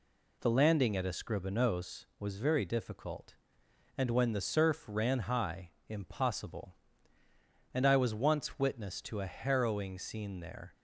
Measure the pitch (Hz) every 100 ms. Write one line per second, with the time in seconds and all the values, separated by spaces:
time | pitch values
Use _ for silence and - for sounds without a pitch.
0 | _ _ _ _ 120 117 151 160 120 98
1 | 92 87 - 104 92 101 123 90 87 -
2 | - _ 104 98 127 156 92 117 - 101
3 | - 82 - _ _ _ _ _ _ -
4 | 127 120 120 107 - - 160 147 - 104
5 | 113 131 87 123 92 87 87 _ _ 107
6 | 98 - 131 - 92 82 92 - _ _
7 | _ _ _ _ _ _ _ 131 135 135
8 | 123 107 139 151 - - 135 120 98 -
9 | - 107 95 - 131 135 117 104 98 95
10 | - 110 104 92 85 - 85 _